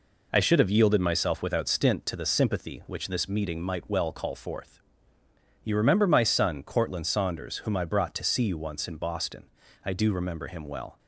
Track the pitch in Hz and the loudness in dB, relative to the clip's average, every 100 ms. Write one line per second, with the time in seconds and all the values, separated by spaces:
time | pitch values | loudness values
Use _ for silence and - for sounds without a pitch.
0 | _ _ _ 107 - 165 98 107 107 101 | _ _ _ 0 4 4 6 6 6 6
1 | 90 82 90 82 90 85 76 - 135 98 | 2 2 0 0 0 -2 -2 0 2 2
2 | - 90 80 - 127 95 - 69 - 90 | -4 -6 -2 0 0 0 -6 -12 -8 -8
3 | - 90 - 104 92 82 90 92 - 98 | -4 -4 -2 -2 -2 -2 -4 -4 -2 0
4 | 85 - 78 67 92 80 - _ _ _ | 0 -2 -6 -6 -6 -8 -10 _ _ _
5 | _ _ _ _ _ _ 110 104 117 196 | _ _ _ _ _ _ -2 2 4 4
6 | 196 170 - - 98 73 - - 110 85 | 4 4 4 2 0 -2 -2 0 0 -2
7 | 82 - 95 80 60 - - 101 85 101 | -2 0 0 -2 -8 -8 -4 -2 0 0
8 | 87 - - - 113 82 78 76 - 80 | 0 -4 -4 0 0 -2 -6 -6 -8 -6
9 | 85 85 - - - _ - _ - 95 | -4 -4 -6 -10 -16 _ -20 _ -6 0
10 | 107 92 90 82 73 85 76 67 55 - | 2 2 -2 -4 -6 -8 -8 -8 -8 -14